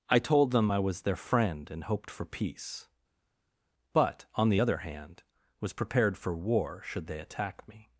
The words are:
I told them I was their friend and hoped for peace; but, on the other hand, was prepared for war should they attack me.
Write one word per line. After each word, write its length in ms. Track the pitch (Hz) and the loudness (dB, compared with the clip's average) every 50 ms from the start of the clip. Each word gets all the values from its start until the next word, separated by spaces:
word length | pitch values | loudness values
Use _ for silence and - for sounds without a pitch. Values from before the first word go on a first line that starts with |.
| _ - | _ 4
I 100 | 127 123 | 4 4
told 320 | - - 156 143 143 127 | 4 6 6 6 6 6
them 200 | 123 117 107 104 | 4 4 4 4
I 100 | 101 101 | 2 2
was 220 | 98 95 90 - | 0 0 -2 -2
their 140 | - 101 92 | -2 -2 -2
friend 540 | - - - - 120 113 95 78 73 73 - | -2 0 2 2 4 4 2 0 -6 -8 -10
and 140 | 85 82 | -10 -8
hoped 280 | - - 107 101 - - | -2 -2 -4 -4 -4 -12
for 140 | - - - | -10 -10 -10
peace; 640 | - - - 107 - - - - - - - - _ _ _ _ _ _ _ _ _ _ _ _ _ _ _ _ _ _ _ _ _ _ | -10 -4 -4 -4 -4 -4 -8 -14 -14 -14 -16 -18 _ _ _ _ _ _ _ _ _ _ _ _ _ _ _ _ _ _ _ _ _ _
but, 320 | 160 135 78 - - - _ _ | 2 2 2 -2 -10 -20 _ _
on 140 | - 110 113 | 2 2 4
the 120 | 101 95 | 4 4
other 180 | 120 117 92 | 4 2 0
hand, 440 | 82 - 78 73 76 73 78 90 - _ _ _ _ _ _ _ _ | -2 -4 -10 -10 -10 -12 -16 -18 -20 _ _ _ _ _ _ _ _
was 140 | - 98 - | -8 -8 -6
prepared 440 | - 113 - - 127 113 104 95 | -6 -8 -2 0 2 2 2 0
for 180 | - - 92 85 | -2 -6 -6 -4
war 460 | 82 85 107 120 107 78 73 82 92 | -4 -2 0 0 0 0 -2 -8 -12
should 240 | - - - 95 80 | -12 -8 -8 -8 -6
they 140 | 80 80 76 | -6 -8 -10
attack 480 | 80 _ - - 107 98 - - _ | -10 _ -6 -6 -6 -6 -6 -12 _
me. 220 | - 110 110 - _ _ | -20 -20 -20 -20 _ _